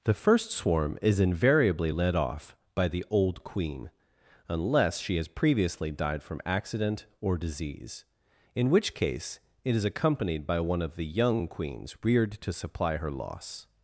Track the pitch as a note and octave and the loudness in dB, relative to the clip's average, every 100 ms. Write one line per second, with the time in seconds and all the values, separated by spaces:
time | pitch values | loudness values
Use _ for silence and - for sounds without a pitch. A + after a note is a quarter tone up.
0 | - G#2 - A3+ - - G2+ E2 D2+ - | 2 2 4 4 2 -4 2 2 2 2
1 | G#2+ G2 F#2 E2+ A#2+ D3+ A2+ D#2+ E2 D#2 | 2 4 4 4 4 6 4 2 0 2
2 | F2+ F2 C2 D2 - _ _ - F2+ F2 | 2 2 0 -4 -14 _ _ -2 0 0
3 | - G#2+ F#2+ F2+ - G2+ D#2+ C2+ A#1 _ | 0 2 2 0 -6 -4 -4 -4 -10 _
4 | _ _ _ _ - E2+ F#2 D3 F2+ - | _ _ _ _ -6 -2 2 2 2 0
5 | - E2+ D#2+ - D#3 B2 F2 - D#2+ D2+ | -2 -2 -2 0 2 4 2 0 -6 -2
6 | D2+ D2+ - D#2+ - F#2+ - A2 G#2+ G#2 | -2 -4 -6 -8 -4 -4 -4 -4 -2 -4
7 | - _ G2+ F2 E2 D2+ D#2 C2+ A1+ - | -10 _ -2 -2 -2 -4 -8 -8 -14 -16
8 | _ _ _ _ _ B2 B2 F#3 - - | _ _ _ _ _ -2 2 2 0 -2
9 | E2 B1 - - _ _ C3 A2+ G2+ - | -2 -2 -8 -16 _ _ -2 0 0 0
10 | D#3+ D3 F#2+ D#2 D2+ E2+ E2 F2+ D#2+ D#2+ | 0 0 -2 -2 -2 -2 0 0 -2 -4
11 | D#2+ F2+ A#2+ A2+ E2 - D#2 A#1 G1+ - | -4 0 2 2 -2 -6 -6 -6 -12 -4
12 | A2 A#2+ A2 G#2+ - F2 E2 - F2 D#2 | 2 2 2 -4 -8 -6 -8 -4 -2 -2
13 | D#2 C2+ G1+ - - - - _ | -4 -6 -8 -10 -14 -16 -20 _